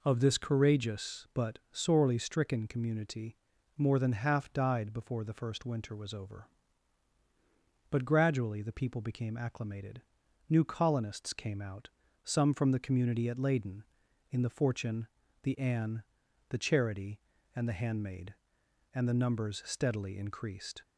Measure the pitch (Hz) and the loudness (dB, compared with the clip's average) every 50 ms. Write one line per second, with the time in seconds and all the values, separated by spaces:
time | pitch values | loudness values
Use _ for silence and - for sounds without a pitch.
0 | _ 147 131 120 131 139 127 - - - 147 135 139 143 147 139 113 113 107 101 | _ 2 4 6 6 4 4 2 0 0 4 6 6 6 6 4 2 -2 -4 -6
1 | - - - - - _ _ 127 120 110 110 - _ _ _ - - - 165 156 | -8 -10 -12 -12 -16 _ _ -2 -2 -2 -4 -10 _ _ _ -4 2 4 6 6
2 | 147 127 120 117 - - - 160 151 - 139 117 107 107 - 120 117 117 113 110 | 6 6 4 2 -2 -2 -2 -2 0 0 0 -2 -2 -4 -4 -4 -2 -2 -4 -4
3 | 107 - - 113 110 113 - _ _ _ _ _ _ _ _ - 143 139 139 131 | -6 -8 -10 -10 -10 -12 -14 _ _ _ _ _ _ _ _ 2 4 4 4 4
4 | 131 127 120 98 120 147 147 143 - - _ 139 131 131 127 117 110 104 110 117 | 4 2 2 2 2 2 2 2 0 -2 _ 0 2 2 2 0 -2 -4 -6 -10
5 | - - 123 113 110 110 107 - 123 113 107 - - 123 120 113 104 - 110 104 | -8 -6 -6 -6 -6 -6 -8 -8 -8 -8 -8 -6 -6 -6 -6 -6 -6 -8 -12 -10
6 | 104 101 113 104 95 101 107 110 107 _ _ _ _ _ _ _ _ _ _ _ | -10 -10 -10 -10 -10 -12 -14 -18 -18 _ _ _ _ _ _ _ _ _ _ _
7 | _ _ _ _ _ _ _ _ _ _ _ _ _ _ _ _ _ _ - 139 | _ _ _ _ _ _ _ _ _ _ _ _ _ _ _ _ _ _ -2 -2
8 | 127 123 156 156 160 165 147 131 120 110 104 104 104 113 - - 135 120 - 120 | 2 4 6 6 6 6 4 2 0 0 -2 -4 -6 -6 -4 -2 -4 -2 -2 -4
9 | 107 117 107 - 120 110 110 120 120 117 _ - 117 104 101 98 101 101 113 123 | -6 -6 -6 -4 -4 -4 -4 -4 -6 -8 _ -6 -8 -8 -8 -8 -10 -12 -14 -16
10 | _ _ _ _ _ _ _ _ _ - 156 160 156 - - - 170 165 151 131 | _ _ _ _ _ _ _ _ _ 4 4 4 4 4 0 2 2 4 4 2
11 | 110 104 101 - - - - - - 113 101 101 101 98 95 101 - - _ _ | 0 -2 -6 -8 -10 -10 -10 -6 -6 -6 -6 -6 -8 -10 -10 -12 -16 -20 _ _
12 | _ _ _ _ _ - - 156 143 147 139 - 143 135 131 127 - - 131 127 | _ _ _ _ _ -2 2 4 4 4 4 4 4 2 2 2 0 0 2 2
13 | 123 120 117 117 117 117 120 127 131 135 135 123 101 101 92 104 - _ _ _ | 2 2 0 0 -2 -2 -2 0 0 2 2 0 -2 -4 -10 -12 -16 _ _ _
14 | _ _ _ _ _ _ - 123 123 117 - - 147 135 127 - - 120 110 113 | _ _ _ _ _ _ -2 0 0 0 0 2 0 2 2 0 -4 -4 -4 -4
15 | 113 _ _ _ _ _ _ _ - 139 131 - 135 127 123 117 113 110 110 110 | -6 _ _ _ _ _ _ _ -4 -4 -2 0 0 0 0 0 -2 -4 -4 -6
16 | - _ _ _ _ _ _ _ _ _ - 120 - - 160 143 120 113 104 98 | -8 _ _ _ _ _ _ _ _ _ -6 -4 0 2 4 4 4 2 -2 -6
17 | 98 101 104 _ _ _ _ _ _ _ _ 123 117 117 104 87 120 113 110 107 | -8 -10 -10 _ _ _ _ _ _ _ _ -4 -2 -2 -2 -2 -2 -2 -2 -2
18 | 104 98 92 90 90 98 - _ _ _ _ _ _ _ _ _ _ _ _ 131 | -4 -6 -8 -10 -12 -14 -16 _ _ _ _ _ _ _ _ _ _ _ _ -2
19 | 123 120 120 120 127 123 120 110 110 104 101 - - - - - 151 127 110 107 | 0 2 2 2 2 2 0 0 -2 -4 -6 -8 -10 -10 -4 -2 -2 0 0 -2
20 | 98 95 98 95 98 104 - - - 110 95 98 - - - - - _ _ | -6 -6 -8 -8 -8 -8 -8 -8 -8 -8 -8 -10 -12 -14 -14 -16 -20 _ _